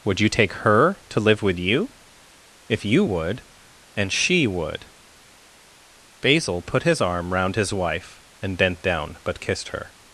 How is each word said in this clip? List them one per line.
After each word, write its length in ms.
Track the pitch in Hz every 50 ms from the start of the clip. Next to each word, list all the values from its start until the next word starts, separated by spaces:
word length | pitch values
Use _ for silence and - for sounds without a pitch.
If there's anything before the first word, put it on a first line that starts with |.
| _
"Would 160 | 107 95 87
you 100 | 104 107
take 240 | - - 110 90 -
her 440 | - - 107 104 110 143 175 196 - - -
to 100 | - 131
live 240 | 104 107 107 104 110
with 160 | 98 90 87
you?" 300 | 87 92 110 147 214 277 - - - - - - - - - - - - - - - -
"If 160 | 113 - -
you 180 | 101 113 175 208
would? 380 | 143 95 85 80 85 110 139 - - - - - - - - - - -
and 160 | 110 101 95
she 360 | - - - - 180 180 147
would." 380 | 107 92 87 78 78 80 - - - - - - - - - - - - - - - - - - - - - - - - - - - - -
Basil 400 | - 127 143 160 - - 90 87
put 220 | - - - 127 -
his 180 | 170 165 -
arm 320 | 110 90 87 87 87 90 92
round 220 | 92 92 95 92
his 180 | 110 101 92 107
wife 480 | 98 90 82 80 82 - - - - - - - -
and 160 | - 95 92
bent 240 | 85 95 92 87 -
down 360 | - 95 87 80 76 78 82 - -
but 160 | - 87 -
kissed 300 | - - 98 - - -
her. 220 | - - - - - - - -